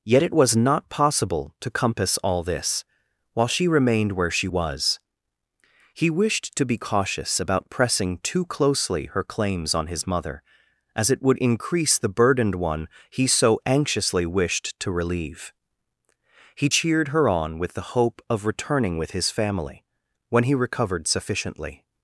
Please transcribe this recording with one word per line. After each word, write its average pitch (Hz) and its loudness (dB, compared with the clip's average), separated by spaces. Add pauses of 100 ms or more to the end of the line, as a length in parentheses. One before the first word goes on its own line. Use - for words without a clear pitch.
Yet 123 4
it 180 -2
was 127 6
not 131 2
possible 90 0
to 120 -8
compass 110 0
all 90 0
this, 82 -4 (500)
while 117 2
she 180 0
remained 117 2
where 90 0
she - -2
was. 82 -2 (920)
He 165 0
wished 202 -2
to 143 0
be 123 0
cautious - -2
about 92 -2
pressing 98 0
too - -2
closely 139 0
her 95 -4
claims 95 -2
on 80 -2
his 82 -6
mother, 82 -4 (520)
as 113 0
it 127 0
would 131 4
increase 127 0
the 110 -2
burdened 117 4
one 80 -4 (220)
he 131 -2
so 113 4
anxiously 117 0
wished 87 -2
to - -4
relieve. 87 -4 (1000)
He 143 0
cheered 160 2
her 143 4
on 80 0
with 87 -4
the - -10
hope 120 2
of 104 0
returning 107 0
with 80 -4
his 90 -2
family, 101 -4 (440)
when 117 4
he 143 2
recovered 107 -2
sufficiently. 80 -6 (200)